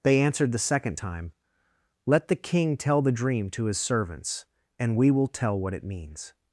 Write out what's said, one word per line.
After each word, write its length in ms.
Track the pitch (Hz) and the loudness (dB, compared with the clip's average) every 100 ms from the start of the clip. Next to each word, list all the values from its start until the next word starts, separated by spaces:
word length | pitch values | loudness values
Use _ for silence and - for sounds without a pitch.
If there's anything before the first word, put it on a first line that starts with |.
They 160 | 135 135 | 6 4
answered 320 | 143 - 139 | 4 2 0
the 80 | 117 | 0
second 380 | - 139 120 | 0 -2 -2
time, 380 | 78 98 85 85 _ _ _ _ _ _ _ | -6 -8 -8 -10 _ _ _ _ _ _ _
"Let 220 | - 151 - | 0 0 2
the 80 | |
king 420 | 185 - 175 160 143 | -4 0 0 0 0
tell 240 | 143 147 | 0 2
the 100 | 135 | 2
dream 380 | 117 127 123 95 | 0 0 -2 -4
to 140 | - | -2
his 120 | 113 98 | -2 -2
servants, 680 | - 120 92 73 - - - _ _ _ | -2 -2 -2 -8 -10 -10 -14 _ _ _
and 160 | 120 | -2
we 160 | 113 135 | 4 4
will 160 | 135 135 | 4 0
tell 320 | - 117 101 | -2 -2 0
what 140 | 95 | -4
it 100 | 95 | -6
means." 500 | 98 92 76 78 - _ _ | -8 -10 -12 -16 -18 _ _